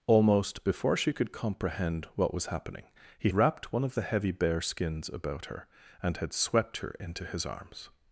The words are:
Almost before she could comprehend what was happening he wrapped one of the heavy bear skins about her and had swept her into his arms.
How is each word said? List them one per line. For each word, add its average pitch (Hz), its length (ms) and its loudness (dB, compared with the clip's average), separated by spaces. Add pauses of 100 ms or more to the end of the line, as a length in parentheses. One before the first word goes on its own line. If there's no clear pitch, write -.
Almost 107 560 6
before 143 340 2
she 151 160 0
could - 180 -2
comprehend 85 720 -2 (100)
what 92 180 2
was 87 140 -2
happening - 380 -8 (320)
he - 160 0
wrapped 113 380 2
one 120 120 0
of 131 140 -2
the 120 60 0
heavy 101 300 0
bear 82 300 2
skins 80 480 -4
about - 380 -6
her - 200 -10 (340)
and 87 160 -2
had 82 160 -4
swept - 440 0
her - 220 -6
into 85 260 -8
his - 200 -4
arms. - 440 -10 (240)